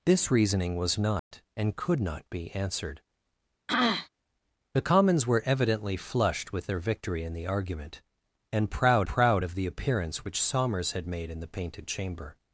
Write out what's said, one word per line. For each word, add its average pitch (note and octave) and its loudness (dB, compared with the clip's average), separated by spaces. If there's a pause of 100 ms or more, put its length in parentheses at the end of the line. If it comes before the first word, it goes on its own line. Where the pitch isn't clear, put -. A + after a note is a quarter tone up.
This F3+ 4
reasoning G2 4
was F2 0
not G#2 -2 (120)
and G#2+ 0
could F3 0
not E2+ -4
be E2+ -6
answered. F#2 -4 (1700)
The C3 2
Commons F3 4
were A#2 4
evidently A2 0
flushed - -2
with F#2 -4
their F#2+ -2
victory F2 -4
in E2 -6
the E2 -6
argument, F#2 -6 (500)
and G#2+ 2
proud B2 4
proud A2+ 2
of F2 -4
the F#2 -2
appearance F2 -2
which - -4
Somers A#2+ 0
had F2 -6
made E2+ -4
in D#2+ -8
the E2 -8
Painted E2+ -8
Chamber. F2 -6 (180)